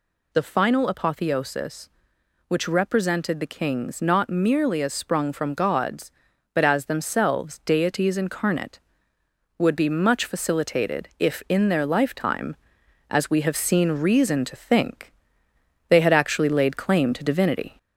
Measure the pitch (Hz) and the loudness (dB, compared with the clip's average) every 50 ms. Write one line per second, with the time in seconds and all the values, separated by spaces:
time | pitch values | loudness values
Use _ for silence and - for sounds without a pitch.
0 | _ _ _ _ _ _ _ 160 151 - - 190 190 226 247 262 262 180 190 - | _ _ _ _ _ _ _ -4 -4 0 0 0 2 2 2 0 0 -2 -4 -2
1 | - 165 151 - 175 160 139 131 135 - - - - - - - - _ _ _ | -4 -4 -2 -2 -4 -2 -2 -2 -4 -6 -8 -8 -8 -8 -12 -16 -20 _ _ _
2 | _ _ _ _ _ _ _ _ _ _ 180 170 - - 160 175 196 _ - 226 | _ _ _ _ _ _ _ _ _ _ -4 -4 -2 0 0 0 0 _ 0 0
3 | 185 180 175 170 165 - 160 151 156 - - - 165 147 131 123 120 - - - | 0 0 -2 -2 -2 -4 -4 -6 -6 -10 -6 -4 -2 -2 -2 -2 -4 -6 -6 -4
4 | 165 165 175 196 196 - 180 180 185 220 262 302 302 269 180 156 143 139 - - | 0 2 2 2 2 0 -2 0 2 2 2 2 0 0 0 -2 -2 -4 -4 -8
5 | - - 170 151 147 143 139 - 156 147 143 - 180 202 175 131 123 - - - | -4 -2 0 0 0 -2 -2 -4 -4 -4 -2 -2 0 0 0 0 -2 -4 -6 -10
6 | - - _ _ _ _ _ _ _ _ _ 165 156 147 143 143 135 - 156 156 | -18 -20 _ _ _ _ _ _ _ _ _ 2 4 4 4 2 0 -2 -4 -4
7 | 160 - - 226 220 160 131 127 - 151 - - _ - 156 156 165 180 - - | -4 -2 0 0 2 2 0 -2 -6 -10 -16 -10 _ 0 0 2 2 0 0 0
8 | 190 190 185 190 190 180 - - - 208 180 - - - - - _ _ _ _ | -2 0 0 -2 -6 -6 -6 -4 -2 -2 -2 -2 -6 -10 -14 -20 _ _ _ _
9 | _ _ _ _ _ _ _ _ _ _ _ - 175 165 151 151 160 151 151 160 | _ _ _ _ _ _ _ _ _ _ _ 0 2 2 2 2 0 0 0 2
10 | 185 220 240 - - - - 175 - - 170 160 151 - - 135 110 76 73 71 | 2 2 2 0 -2 -8 -8 -6 -2 -2 0 0 -2 -2 -2 -4 -4 -2 -6 -8
11 | - - _ _ 165 160 - - - _ 180 196 208 202 185 156 147 143 160 208 | -10 -12 _ _ -2 -2 -2 -4 -4 _ 0 2 2 2 2 0 0 0 2 0
12 | 269 254 - - - - - - 65 78 - _ _ _ _ _ _ _ _ _ | 0 0 -2 -4 -4 -4 -2 -2 -6 -10 -10 _ _ _ _ _ _ _ _ _
13 | _ _ - 147 147 - 156 156 143 160 147 - - - 180 175 175 170 156 143 | _ _ 0 0 0 2 -2 0 0 0 -2 -2 -2 0 2 2 2 0 0 0
14 | 151 185 226 269 277 196 151 139 127 - - - - - 240 214 135 - - _ | 0 2 2 2 2 2 0 -2 -2 -4 -8 -18 0 2 2 2 2 -2 -10 _
15 | - _ _ _ _ _ _ _ _ _ _ _ _ _ _ _ _ _ 175 170 | -20 _ _ _ _ _ _ _ _ _ _ _ _ _ _ _ _ _ 4 6
16 | 165 170 160 151 147 - - - 156 147 147 143 139 135 - - - - 190 175 | 6 6 4 4 4 2 -2 0 0 2 2 2 2 2 0 -4 0 2 2 2
17 | 139 123 123 - 143 147 143 175 190 175 127 - - - - _ _ _ _ | 2 2 -2 -2 -2 -2 0 2 2 2 0 -2 -6 -10 -14 _ _ _ _